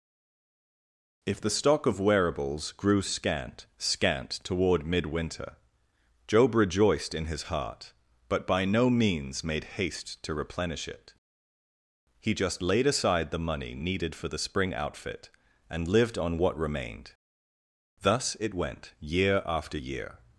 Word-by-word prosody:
If 100 Hz, -, -2 dB
the 105 Hz, -, -1 dB
stock 145 Hz, +7 st, +4 dB
of 100 Hz, -5 st, +1 dB
wearables 85 Hz, -7 st, +2 dB
grew 100 Hz, 0 st, +3 dB
scant 100 Hz, 0 st, -3 dB
scant -, -, +1 dB
toward 90 Hz, -4 st, +2 dB
midwinter, 80 Hz, -2 st, -3 dB, 0.7 s
Job 130 Hz, -3 st, +6 dB
rejoiced 105 Hz, -2 st, +3 dB
in 80 Hz, 0 st, -4 dB
his 80 Hz, -3 st, -5 dB
heart, -, -, -6 dB, 0.3 s
but -, -, -1 dB
by 95 Hz, 0 st, +2 dB
no 115 Hz, +6 st, +4 dB
means 90 Hz, -, +1 dB
made 80 Hz, -2 st, -5 dB
haste -, -, -4 dB
to -, -, -4 dB
replenish 90 Hz, -4 st, -5 dB
it. -, -, -14 dB, 1.1 s
He 110 Hz, -, 0 dB
just 95 Hz, -3 st, -1 dB
laid 105 Hz, +10 st, +3 dB
aside 85 Hz, -, +3 dB
the 85 Hz, -, -3 dB
money 75 Hz, -7 st, -4 dB
needed 85 Hz, +3 st, -4 dB
for -, -, -6 dB
the -, -, -7 dB
spring 95 Hz, -2 st, 0 dB
outfit, -, -, -7 dB, 0.4 s
and 80 Hz, 0 st, -4 dB
lived 115 Hz, +3 st, +4 dB
on 85 Hz, 0 st, -2 dB
what 90 Hz, -3 st, +1 dB
remained. 75 Hz, -5 st, -5 dB, 0.9 s
Thus -, -, +3 dB
it 110 Hz, -2 st, -3 dB
went 85 Hz, -7 st, -6 dB
year 95 Hz, +5 st, +2 dB
after 80 Hz, -2 st, -3 dB
year. 65 Hz, +1 st, -8 dB
90 Hz, 135 wpm, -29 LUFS, 80-100 Hz, 1.1 s, Job